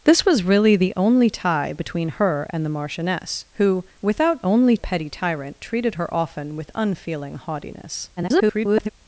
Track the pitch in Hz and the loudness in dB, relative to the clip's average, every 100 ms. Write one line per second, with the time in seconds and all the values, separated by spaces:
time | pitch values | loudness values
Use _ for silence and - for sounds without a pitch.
0 | - 339 - 269 180 202 214 202 185 - | 4 4 4 2 4 4 6 4 2 2
1 | 202 254 233 - 180 156 143 151 - 175 | 4 4 4 2 -2 0 -2 -6 -6 -4
2 | 165 - 202 147 - 160 156 151 147 - | -4 0 0 0 -4 -4 -4 -4 -6 -4
3 | 170 180 - - - - 202 185 180 _ | -4 -4 -6 -12 -12 0 2 2 -4 _
4 | 196 214 320 311 180 220 254 226 - 180 | -4 2 0 2 2 4 4 2 0 -4
5 | 151 - 175 156 139 - - 226 233 160 | -6 -4 -4 -4 -8 -14 -6 -2 -2 -4
6 | 170 165 165 - 147 151 156 - 214 180 | -4 -2 -4 -6 -10 -10 -8 -4 -2 -4
7 | - 156 143 151 - 151 - - - - | -6 -8 -8 -10 -8 -8 -10 -16 -12 -12
8 | - - 175 311 214 208 214 214 214 _ | -12 -8 0 2 2 0 0 0 0 _